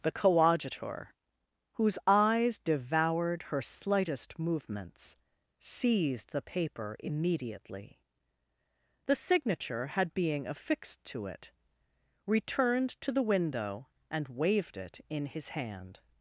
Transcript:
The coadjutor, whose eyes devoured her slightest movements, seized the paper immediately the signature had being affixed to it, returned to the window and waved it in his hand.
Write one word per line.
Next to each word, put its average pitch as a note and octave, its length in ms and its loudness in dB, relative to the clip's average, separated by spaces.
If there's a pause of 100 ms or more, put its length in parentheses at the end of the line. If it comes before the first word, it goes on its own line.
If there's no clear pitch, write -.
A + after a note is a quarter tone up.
The D#3+ 80 2
coadjutor, E3 1000 4 (600)
whose A3 340 2
eyes A3 500 6
devoured E3 880 0
her C#3 180 -2
slightest - 760 -2
movements, C#3 800 -4 (420)
seized E3+ 720 0
the D3 100 -2
paper A#2 580 -4
immediately B2+ 1000 -4 (1080)
the C#4 80 4
signature E3 720 0
had F3+ 260 -2
being D3+ 320 0
affixed - 580 -6
to A2 220 -8
it, - 260 -10 (760)
returned B3 640 0
to - 240 -6
the C4 100 2
window B2+ 640 0 (240)
and D3+ 160 -4
waved D#3+ 500 -2
it F#2 320 -10
in D3 180 -4
his C#3+ 240 -8
hand. F#2+ 500 -8 (200)